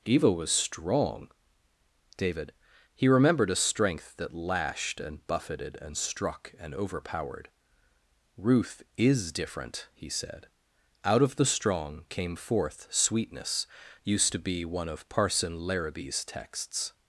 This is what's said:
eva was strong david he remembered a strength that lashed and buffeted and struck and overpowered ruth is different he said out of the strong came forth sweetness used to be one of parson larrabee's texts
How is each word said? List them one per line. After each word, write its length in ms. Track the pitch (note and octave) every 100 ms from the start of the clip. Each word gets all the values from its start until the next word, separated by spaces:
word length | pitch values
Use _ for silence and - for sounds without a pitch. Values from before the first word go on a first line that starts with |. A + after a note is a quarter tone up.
eva 260 | - C3 C3+
was 200 | E2+ D#2
strong 760 | - - - E2 C3+ F#2+ A1 - _ _ _ _ _ _ _ _ -
david 360 | F#2 D#2+ D2 _ _ _ _
he 120 | _ C3
remembered 440 | C3 C#3+ D#3 G2
a 40 |
strength 600 | F2+ - - G#2 D#2 - -
that 160 | E2+
lashed 680 | E2+ E2+ F#2 D2 - - -
and 260 | D2 D2+ -
buffeted 500 | E2 - D2+ C#2+ -
and 160 | D2+
struck 580 | D2+ - - F#2+ D#2 - -
and 140 | D#2
overpowered 760 | D2 G2+ D#2 - F2 C#2 - - _ _ _ _ _ _ _ _
ruth 460 | - G2+ B2+ F#2+ - - -
is 340 | A#2 C3+ E2+
different 580 | D#2 D#2 - A#1+ - -
he 160 | _ D2
said 380 | - - - - _ _ _ _ _
out 180 | G2+ A2+
of 140 | C#3
the 100 | -
strong 600 | C#3 - G#2+ F2 D2 D#2 -
came 260 | - F2
forth 520 | F2 - A2 - - -
sweetness 760 | - - A2 - - - - - - - -
used 300 | - G2+ -
to 60 | F#2
be 260 | F#2+ F2+
one 240 | E2 F2 E2
of 200 | D2+ -
parson 500 | - G2 - F2 E2
larrabee's 640 | E2+ F#2 D#2+ - C2+ -
texts 680 | - - A1 - - - - _